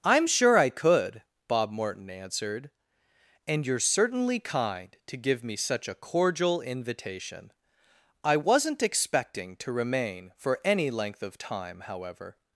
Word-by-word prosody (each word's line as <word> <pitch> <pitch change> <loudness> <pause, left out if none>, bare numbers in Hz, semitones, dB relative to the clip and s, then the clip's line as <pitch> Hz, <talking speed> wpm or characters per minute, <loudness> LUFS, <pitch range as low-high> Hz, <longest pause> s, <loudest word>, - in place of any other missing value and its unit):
"I'm 285 - +6
sure 245 -8 +7
I - - +6
could," 160 -8 +2 0.2
Bob 110 -3 +1
Morton 105 -3 -6
answered, 105 +8 -6 0.7
"and 150 -2 -1
you're 130 -1 0
certainly 245 - +3
kind 105 - -4
to 135 - -10
give 130 -1 -1
me 115 -3 -7
such - - -2
a - - -8
cordial 175 0 +1
invitation. 120 -7 -9 0.7
I 150 0 +4
wasn't 270 - +2
expecting 95 - 0
to 130 - -7
remain 120 -7 -3
for 130 -2 -2
any 190 -7 +3
length 105 -4 -6
of 95 - -9
time, 90 -2 -9
however. 90 -3 -12
125 Hz, 140 wpm, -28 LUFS, -, 0.7 s, sure